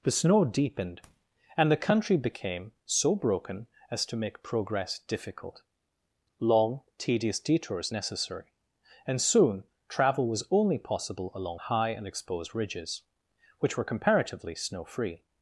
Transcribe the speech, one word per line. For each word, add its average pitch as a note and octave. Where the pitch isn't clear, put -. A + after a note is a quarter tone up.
The C3+
snow F#3
deepened G#2
and D#3
the D3+
country G#3
became G2+
so -
broken G#2
as A2+
to -
make A2
progress G2+
difficult, -
long, A2+
tedious A2+
detours G#2+
necessary, F#2+
and C3
soon A#2
travel C3+
was A2
only G3
possible F#2
along F2
high A2+
and G#2+
exposed F2+
ridges, F#2+
which -
were A#2
comparatively A2+
snow -
free. -